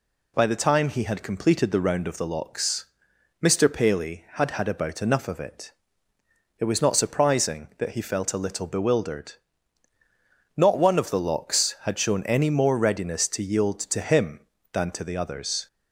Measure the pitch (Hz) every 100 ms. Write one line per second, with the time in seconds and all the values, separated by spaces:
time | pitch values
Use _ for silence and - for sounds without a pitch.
0 | _ _ _ - 113 113 151 147 151 123
1 | 101 104 - 95 160 170 113 98 92 90
2 | 85 - 82 80 - - - - - _
3 | _ _ _ _ 165 - 147 - 113 95
4 | 80 85 _ - 143 - 104 98 80 -
5 | 107 131 - 87 71 - - _ _ _
6 | _ _ _ _ _ _ 113 110 139 -
7 | 110 - 143 131 - 78 73 _ - 117
8 | - 95 95 98 92 - 90 95 104 123
9 | 92 73 - - _ _ _ _ _ _
10 | _ _ _ _ _ - 175 131 180 180
11 | 120 95 85 80 - - - - - 98
12 | - 98 - 123 151 147 135 127 110 104
13 | 87 82 - - 98 107 104 98 - 107
14 | - 156 87 76 _ _ _ 98 87 -
15 | 87 90 87 69 69 - - _ _